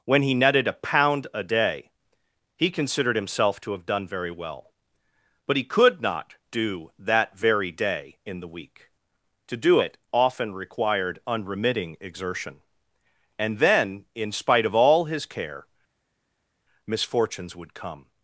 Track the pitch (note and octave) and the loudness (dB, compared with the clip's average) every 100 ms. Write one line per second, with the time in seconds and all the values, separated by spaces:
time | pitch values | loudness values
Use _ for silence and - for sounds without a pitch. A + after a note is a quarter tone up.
0 | - C#3 C#3 B2+ C3+ C3+ A2+ - - D3+ | 4 2 4 4 4 4 0 -4 0 2
1 | D3 C#3+ B2+ A2+ F#2 A2+ G#2 D2+ - _ | 4 2 -4 -10 -2 0 0 -2 -14 _
2 | _ _ _ _ _ _ D#3+ E3+ C#3 - | _ _ _ _ _ _ -2 0 -4 0
3 | B2 A2 G2 - G#2 - - G2 E2+ G2+ | 0 0 -2 0 0 0 -8 -8 -4 -4
4 | F#2 F#2+ F2 E2+ E2 C2+ _ _ _ _ | -4 -6 -6 -6 -10 -10 _ _ _ _
5 | _ _ _ _ - C#3 A#2+ G3 B3 F3+ | _ _ _ _ -4 -4 0 4 4 4
6 | A2+ E2 - - _ A#2 A2 F#2 D#2 _ | -4 -4 -10 -20 _ -4 -2 -4 -10 _
7 | F#2+ A2 G#2+ F#2+ A2+ G#2+ F#2 E2 G#2 E2 | 2 2 2 0 2 2 -2 -2 -2 -2
8 | C#2+ _ - F2+ F2 E2+ C#2+ _ _ _ | -8 _ -12 -10 -10 -14 -16 _ _ _
9 | _ _ _ _ - A#2+ D3 E3 F2+ _ | _ _ _ _ -12 0 4 4 4 _
10 | _ A#2+ B2+ - A2+ F#2+ F#2 - G#2+ G#2 | _ 2 2 2 -6 -6 -10 -2 0 0
11 | F#2 F2 - A2+ F#2+ G2 A#2+ A#2 E2+ D#2 | -2 -6 -4 -4 -4 -2 0 0 -6 -10
12 | G2 E2+ F#2 F#2 - - _ _ _ _ | -16 -8 -8 -6 -10 -16 _ _ _ _
13 | _ _ _ - A2 G#2+ D#3+ G3+ G#2 G2 | _ _ _ -6 -4 2 4 4 0 -6
14 | _ A#2 G#2 G2+ - A#2+ A2 G#2+ C3 D#3+ | _ -8 -6 -4 2 2 4 4 6 4
15 | D#3 D#3 - - D#2+ C#2+ - _ _ _ | 2 -6 -8 -10 -8 -10 -18 _ _ _
16 | _ _ _ _ _ _ _ _ - F2+ | _ _ _ _ _ _ _ _ -6 -4
17 | - B2 A2 - F2 F2 E2 - F2+ D2 | 0 0 0 -2 -12 -14 -16 -12 -12 -12
18 | C2+ _ | _ _